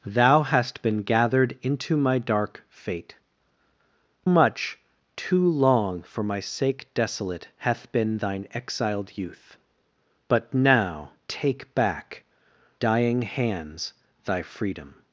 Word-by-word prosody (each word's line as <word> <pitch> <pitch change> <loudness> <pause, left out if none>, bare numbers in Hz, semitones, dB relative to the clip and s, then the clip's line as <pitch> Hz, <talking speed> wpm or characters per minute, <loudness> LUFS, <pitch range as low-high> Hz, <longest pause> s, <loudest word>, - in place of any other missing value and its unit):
Thou 120 +8 +6
hast 130 -4 +1
been 110 -2 0
gathered 120 +3 +3
into 140 +5 -1
my 130 -3 +3
dark 105 -4 -2
fate 85 -1 -8 1.1
Much; 180 -3 +4 0.4
too 180 -1 +2
long 130 - +3
for 110 - -5
my 100 -1 -2
sake 135 +6 -3
desolate 100 -6 -3
Hath - - -2
been 110 -2 0
thine 100 -1 -4
exiled 105 -5 -4
youth; 90 -3 -10 0.7
but - - +1
now 115 - +4 0.2
take - - -3
back - - -1 0.5
Dying 120 +1 +2
hands 95 - -4 0.3
thy - - -1
freedom." 75 -9 -7
115 Hz, 110 wpm, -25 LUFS, 100-130 Hz, 1.1 s, Thou